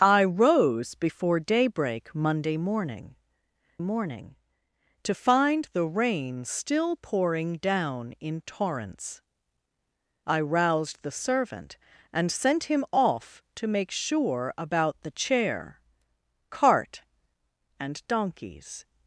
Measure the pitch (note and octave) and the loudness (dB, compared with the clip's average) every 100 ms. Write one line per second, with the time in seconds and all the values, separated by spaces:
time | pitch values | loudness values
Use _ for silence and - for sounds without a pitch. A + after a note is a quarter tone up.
0 | G3 G3+ F#3+ F3 B3+ E4 D#3 A#2 A2 - | 8 6 4 4 6 6 4 2 -4 -4
1 | E3 - F3 E3+ D#3 A3 B3+ F#3+ C3+ A#2 | -4 0 0 0 2 2 2 0 -2 -4
2 | - D3+ D#3 D#3 D3+ D#3 F3+ A3 E3 G#2+ | -6 -2 0 0 -2 -2 -2 -2 -4 -8
3 | - - _ _ _ _ _ - F3+ A3+ | -14 -20 _ _ _ _ _ -8 -4 -4
4 | F#3 A#2 - - _ _ _ _ _ _ | -4 -8 -14 -20 _ _ _ _ _ _
5 | - G3 - B3+ C#4+ D#4 D4+ F3+ E3 F3+ | -4 0 4 4 4 0 -2 -2 -2 0
6 | A#3+ F3+ C3 B2+ B2 - - D4 E4 E4+ | 0 0 -4 -6 -8 -8 -2 0 0 -4
7 | - G3 F3+ D#3+ E3 E3 F#3+ F#3+ D#3 B2+ | -4 0 0 0 -2 -2 -2 0 -2 -4
8 | A#2+ - D#3 D#3+ - - G3 C3+ G2+ E2+ | -10 -10 -8 -8 -10 -4 -4 -2 -6 -12
9 | - - _ _ _ _ _ _ _ _ | -14 -16 _ _ _ _ _ _ _ _
10 | _ _ - D#3 D3+ E3+ F3 D#3+ D#3 - | _ _ -2 -2 0 2 2 2 -2 -8
11 | - - - C4 B3+ G2+ - - _ - | -10 -6 -2 -2 -2 -8 -14 -20 _ -20
12 | _ E3 F3 - C4 D#4+ - D4 - B3 | _ -2 -2 0 2 2 0 -2 2 2
13 | B3 A#2 - - _ - A3 G3+ F#3+ - | 2 0 -8 -20 _ -8 -2 -2 -2 -6
14 | - D#4 A#3+ B2 B2+ - D#3+ E3+ D#3+ - | -2 0 0 -2 -4 -6 -2 0 0 -2
15 | D#3 - - B3+ G3+ G2+ D#2 - _ _ | -12 -8 0 0 0 -4 -8 -20 _ _
16 | _ _ _ _ _ - C#4 D3+ - - | _ _ _ _ _ 4 6 6 2 -16
17 | _ _ _ _ _ _ _ _ C#3 D3+ | _ _ _ _ _ _ _ _ -10 -8
18 | - A3+ G3+ - G2+ D2 - - - _ | -4 -2 -2 -6 -16 -16 -18 -18 -20 _